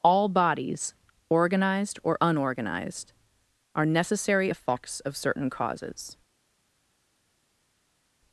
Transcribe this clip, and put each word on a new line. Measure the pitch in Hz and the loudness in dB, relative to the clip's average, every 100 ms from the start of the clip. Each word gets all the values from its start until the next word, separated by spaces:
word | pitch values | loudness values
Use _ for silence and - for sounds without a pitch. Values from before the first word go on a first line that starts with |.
All | 170 190 208 | 6 4 2
bodies, | 185 175 147 131 - - _ _ _ _ | 2 2 0 -4 -6 -8 _ _ _ _
organized | 165 170 190 190 196 202 - | 2 4 2 0 0 -4 -4
or | - - | -2 2
unorganized, | 170 156 135 127 107 87 - - - _ _ _ _ _ _ - | 2 2 0 -2 -4 -4 -6 -10 -16 _ _ _ _ _ _ -2
are | |
necessary | 156 165 175 208 - 196 190 | 2 2 2 -2 2 2 0
effects | - - 123 - - | -2 -4 -4 -6 -8
of | 139 139 | -8 -4
certain | 139 - 131 | -4 -2 -4
causes. | - 120 - - - - - _ _ _ _ _ _ _ _ _ _ _ _ _ _ _ _ _ _ _ _ _ | -2 -4 -4 -10 -12 -16 -18 _ _ _ _ _ _ _ _ _ _ _ _ _ _ _ _ _ _ _ _ _